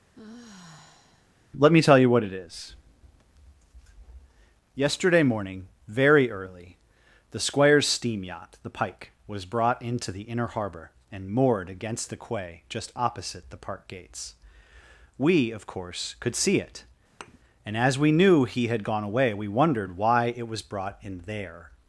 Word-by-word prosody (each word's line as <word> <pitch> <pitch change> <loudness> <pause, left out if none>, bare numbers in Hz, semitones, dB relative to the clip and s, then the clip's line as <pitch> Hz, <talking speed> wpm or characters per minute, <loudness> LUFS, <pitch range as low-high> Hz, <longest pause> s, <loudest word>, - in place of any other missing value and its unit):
Let 150 +3 +7
me 165 -1 +8
tell 145 -2 +8
you 130 -1 +6
what 120 -2 +3
it 95 - -9
is. 95 -3 -13 2.0
Yesterday 150 +5 +3
morning, 95 -7 -3 0.2
very 135 +3 +5
early 90 -2 -14 0.5
the - - -10
Squire's 145 0 +5
steam 110 -5 -1
yacht, 90 -2 -15
the - - -13
Pike, - - -8
was 100 -3 -11
brought 120 +6 -1
into 120 -2 -6
the 100 +2 -12
inner 115 +1 -5
harbour 85 -8 -9 0.2
and 95 0 -13
moored 115 -6 +1
against 110 +5 -8
the - - -12
quay 85 -3 -10
just - - -9
opposite - - -6
the - - -17
park - - -14
gates. - - -13 0.8
We, 135 -5 +3
of 105 -4 -14
course, 90 -2 -9
could - - -4
see - - +2
it, - - -16 0.8
and 105 +2 -8
as 130 +3 +2
we 150 +1 +4
knew 170 -4 +6
he 120 0 -3
had 115 -2 -3
gone 105 0 -4
away 120 +3 0
we 105 +1 -8
wondered 110 - 0
why 120 +3 +2
it 120 -1 -9
was 110 -2 -8
brought 100 0 -9
in 95 -3 -13
there. 85 -7 -12
110 Hz, 150 wpm, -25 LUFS, 95-130 Hz, 2.0 s, me